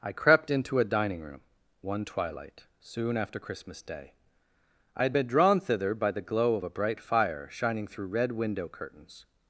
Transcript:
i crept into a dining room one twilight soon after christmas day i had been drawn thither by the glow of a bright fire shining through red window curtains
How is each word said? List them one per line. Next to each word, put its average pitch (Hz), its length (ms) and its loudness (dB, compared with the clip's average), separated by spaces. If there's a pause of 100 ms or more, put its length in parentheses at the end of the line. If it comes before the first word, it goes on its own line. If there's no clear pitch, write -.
i 104 100 -6
crept - 360 6
into 135 300 2
a 117 60 4
dining 101 360 0
room 71 200 -14 (400)
one 101 240 -4
twilight 76 600 -6 (140)
soon 117 380 -4
after 107 220 -4
christmas - 440 -12
day 71 320 -12 (800)
i - 80 0
had 131 120 0
been 131 160 0
drawn 175 320 6
thither 101 360 0
by 107 160 0
the 98 100 -6
glow 110 340 2
of 92 100 -4
a 87 60 -6
bright 104 300 -4
fire 85 500 0
shining 113 380 -4
through 101 200 -10
red 120 260 -2
window 107 340 -2
curtains - 580 -16 (240)